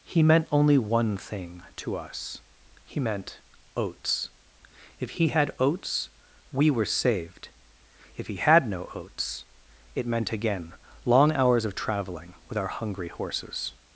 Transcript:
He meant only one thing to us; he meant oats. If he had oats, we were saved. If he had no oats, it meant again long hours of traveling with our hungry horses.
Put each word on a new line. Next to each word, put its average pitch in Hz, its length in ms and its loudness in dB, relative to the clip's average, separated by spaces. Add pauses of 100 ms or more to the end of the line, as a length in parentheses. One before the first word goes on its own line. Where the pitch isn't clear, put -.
He 160 200 2
meant 156 280 6
only 147 260 6
one 110 400 2
thing 90 460 -10 (120)
to 107 200 -6
us; - 460 -10 (420)
he - 160 -8
meant 107 420 -4 (360)
oats. - 540 -4 (680)
If 123 120 -6
he 165 160 2
had 147 320 0
oats, - 500 -2 (420)
we 147 200 4
were 117 140 2
saved. 92 640 -2 (680)
If 113 120 -8
he 104 80 -6
had 151 320 4
no 92 280 -4
oats, - 500 -10 (500)
it 123 120 -2
meant 117 260 -2
again 101 400 -4 (320)
long 135 260 6
hours 123 340 4
of 98 100 -2
traveling 92 580 -4 (160)
with 107 80 -4
our 95 100 -2
hungry 98 420 -4
horses. - 680 -8 (200)